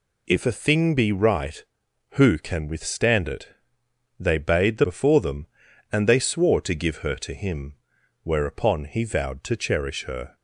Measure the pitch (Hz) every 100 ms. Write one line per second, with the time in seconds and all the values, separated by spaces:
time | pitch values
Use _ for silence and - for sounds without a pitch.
0 | _ _ - 90 - - - 156 165 139
1 | 107 98 110 104 71 - _ _ _ _
2 | _ - 135 78 - 85 76 80 - -
3 | 113 110 73 67 - _ _ _ _ _
4 | _ _ 90 80 76 85 101 113 90 -
5 | 139 156 85 71 80 _ _ - _ 107
6 | 104 127 - - 175 90 - 82 82 -
7 | 78 67 - 67 98 78 69 71 _ _
8 | _ _ 80 78 71 - 113 82 71 113
9 | 113 80 67 67 - 117 - 90 69 -
10 | - 64 60 _